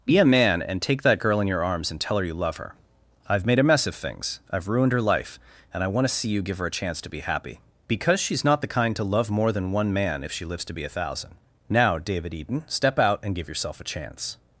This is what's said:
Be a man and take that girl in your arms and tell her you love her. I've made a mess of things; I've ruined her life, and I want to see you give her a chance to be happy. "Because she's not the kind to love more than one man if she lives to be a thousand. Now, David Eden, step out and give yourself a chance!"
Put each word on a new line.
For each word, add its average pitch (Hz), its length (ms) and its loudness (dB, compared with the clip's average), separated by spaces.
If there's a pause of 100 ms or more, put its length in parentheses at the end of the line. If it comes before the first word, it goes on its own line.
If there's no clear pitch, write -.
Be 170 140 4
a 196 80 8
man 120 380 6
and 92 180 -4
take 139 220 -2
that 113 160 4
girl 107 200 2
in 101 80 2
your 90 160 0
arms 87 280 -2
and 78 100 -8
tell 107 160 -2
her 95 80 0
you 82 80 -4
love 82 240 -4
her. - 160 -12 (540)
I've 98 180 0
made 123 140 6
a 135 40 6
mess 151 220 6
of 90 80 -4
things; - 460 -8 (100)
I've 90 180 -4
ruined 123 260 2
her 123 80 2
life, 98 380 0 (320)
and 90 120 -2
I 95 60 0
want 120 160 0
to 123 80 0
see - 140 -4
you 104 140 0
give 92 160 -4
her 92 80 -2
a - 140 -4
chance 87 220 -4
to - 80 -12
be 80 100 -8
happy. 69 420 -6 (260)
"Because 170 320 2
she's - 240 -2
not 147 180 4
the - 120 -6
kind 117 220 2
to 110 80 -4
love 104 260 0
more 107 220 2
than 95 200 -2
one 104 220 0
man 87 300 -2
if 76 80 -8
she - 120 -8
lives 85 220 -6
to - 80 -10
be 82 100 -6
a 73 120 -8
thousand. 78 400 -6 (340)
Now, 104 300 4
David 85 340 -4
Eden, 98 340 -6
step - 300 0
out 104 240 2
and 101 140 -4
give 85 120 -6
yourself - 320 -8
a - 60 -14
chance!" - 520 -10 (240)